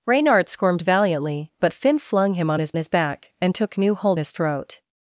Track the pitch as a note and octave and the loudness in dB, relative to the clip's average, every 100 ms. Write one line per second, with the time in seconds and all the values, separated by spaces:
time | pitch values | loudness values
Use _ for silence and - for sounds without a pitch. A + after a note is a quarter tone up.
0 | - C4 D4+ G#3+ F3 - F#3+ F3 E3+ F#3+ | 2 2 4 2 2 0 0 0 0 2
1 | G3+ D3+ D3+ D3 D3+ _ E3+ - C4+ D4+ | 2 0 -4 -6 -10 _ -2 0 0 0
2 | - G3 G3 F3+ D#3+ D#3 D#3 E3 D#3 F3+ | 0 0 0 0 0 0 -2 -4 -2 -2
3 | D3+ C#3 _ _ F3+ F3+ G#3+ - G3 G#3 | -2 -6 _ _ -2 -2 -4 0 -2 0
4 | G3+ E3+ D3+ - D#3 C#3+ - - _ _ | 0 -2 -4 -4 -4 -4 -8 -16 _ _